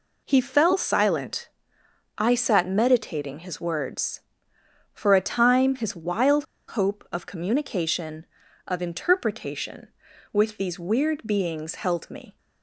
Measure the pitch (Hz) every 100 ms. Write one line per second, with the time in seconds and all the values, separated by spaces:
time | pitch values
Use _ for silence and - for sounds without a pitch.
0 | _ _ - 262 254 - 330 381 - 190
1 | 208 156 127 - - _ _ _ _ _
2 | _ - 220 247 - 202 175 190 247 247
3 | - 156 143 147 175 - 170 156 135 -
4 | - - _ _ _ _ _ _ _ -
5 | 208 190 190 - 240 254 262 262 220 170
6 | 160 180 269 294 294 _ - - 196 202
7 | - 175 - 165 180 262 285 196 160 -
8 | 156 156 - _ _ _ - 180 175 170
9 | - 359 226 214 143 147 - - - _
10 | _ - _ 208 214 - 190 175 175 233
11 | 311 302 214 202 180 160 156 - 185 175
12 | - 156 - _ _ _